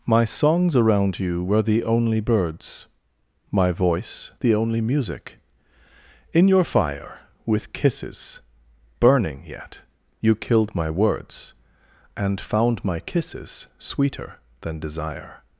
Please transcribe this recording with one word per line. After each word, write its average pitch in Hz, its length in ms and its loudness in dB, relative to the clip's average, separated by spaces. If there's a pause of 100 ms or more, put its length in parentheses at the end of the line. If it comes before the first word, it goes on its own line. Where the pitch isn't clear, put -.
My 117 200 4
songs 165 500 2
around 104 440 4
you 90 240 0
were 101 180 2
the 110 220 2
only 113 380 2
birds, 101 680 -2 (640)
My 92 200 4
voice 90 680 -2
the 113 160 4
only 113 260 0
music, 113 580 -4 (920)
in 180 140 6
your 190 160 6
fire 76 600 -2 (260)
With 107 260 -2
kisses, - 680 -4 (600)
burning 101 460 2
yet, - 340 -14 (400)
you 110 160 4
killed 110 380 0
my 82 160 -2
words - 640 -2 (600)
And 98 280 -2
found 113 420 0
my 87 160 -2
kisses - 680 -6 (100)
sweeter - 600 -4 (220)
than 80 200 -6
desire. 78 640 -8 (160)